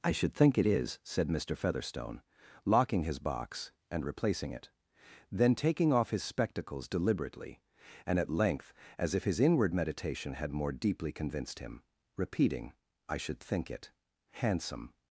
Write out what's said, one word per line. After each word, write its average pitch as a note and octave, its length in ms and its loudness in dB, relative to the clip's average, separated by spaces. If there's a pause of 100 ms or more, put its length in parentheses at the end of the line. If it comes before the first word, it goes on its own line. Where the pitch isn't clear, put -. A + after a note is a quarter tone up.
"I F2 80 4
should E2 220 0
think D3 240 6
it G2+ 80 4
is," B1+ 380 2
said E2 260 0
Mister D#2 260 -2
Featherstone, C2 680 -4 (420)
locking G#2+ 380 4
his D2+ 160 -4
box C2+ 520 -6 (200)
and E2 120 -2
replacing D2 480 -2
it, - 200 -12 (600)
then A#2+ 220 4
taking D#3 400 2
off A#2+ 160 2
his G2+ 140 -2
spectacles D#2 640 -4
deliberately, F2 760 -2 (440)
and F2+ 120 2
at F2 120 0
length, E2 440 0 (240)
as E2+ 160 0
if F#2+ 120 0
his F2 140 0
inward B2 340 4
meditation D2+ 600 -4
had D2 160 -4
more D2 200 -2
deeply D#2+ 400 -2
convinced D2 480 -6
him, A#1+ 240 -12 (340)
repeating, D2 560 0 (340)
"I - 100 -2
should - 220 -6
think - 300 -4
it - 220 -10 (380)
handsome." D#2 640 -4 (160)